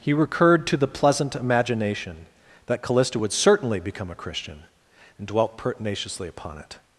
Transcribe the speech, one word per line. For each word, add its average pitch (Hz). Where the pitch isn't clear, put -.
He 147
recurred 165
to 165
the 139
pleasant 143
imagination 110
that 120
Callista 127
would 107
certainly 135
become 92
a 87
Christian, 80
and 101
dwelt 107
pertinaciously 101
upon 80
it. -